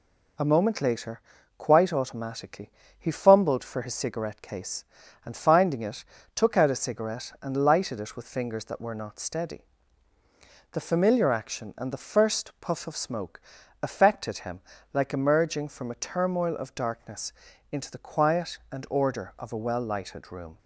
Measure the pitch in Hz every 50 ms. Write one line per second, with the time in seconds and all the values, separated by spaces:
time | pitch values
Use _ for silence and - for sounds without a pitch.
0 | _ _ _ _ _ _ _ - 147 147 151 165 196 226 214 - 147 127 117 113
1 | - 113 113 - _ _ - _ _ _ _ _ - - 151 165 185 180 170 139
2 | 131 - - 113 113 113 113 - - 104 - - 104 _ _ _ - - _ _
3 | - 165 151 - - 196 196 202 196 160 135 120 - - - 135 117 127 - -
4 | - 120 - 117 110 107 104 _ - - 107 92 92 - - - - _ _ -
5 | - - - _ _ 131 117 - - 160 160 175 190 180 143 117 113 104 117 -
6 | - _ - - - _ _ - 220 226 - 196 160 143 131 - - 135 113 -
7 | 113 110 110 123 - - - _ - 139 131 139 143 147 156 185 185 - 131 104
8 | 107 - - - 117 - - 135 123 120 113 110 - - - - 113 117 113 107
9 | 107 107 - - - - - 160 170 156 76 - _ _ _ _ _ _ _ _
10 | _ _ _ _ _ _ _ _ - - - - _ _ - 160 - - 170 170
11 | 185 214 254 247 196 139 120 110 - - - - 117 104 - - 123 131 123 -
12 | - - - 208 214 214 - - - - _ _ - - 170 - - - - -
13 | - - 127 110 95 - _ - _ - - - - _ _ _ - 143 - -
14 | 190 202 208 - - - 101 - - 95 87 92 _ - - - _ _ - 139
15 | 139 - - 135 135 143 151 160 165 156 - 147 147 147 - - 127 120 117 _
16 | - - - 180 180 185 180 180 175 170 160 - 135 - _ - 127 117 113 _
17 | _ - 107 - - - _ - - - - _ _ _ - 143 135 - - -
18 | - - - 160 151 151 165 175 170 - - - - - - 135 131 - - 139
19 | 139 135 123 120 92 - - - - 110 123 110 110 120 117 123 123 110 104 101
20 | 92 - - 85 - - 90 90 85 80 85 _ _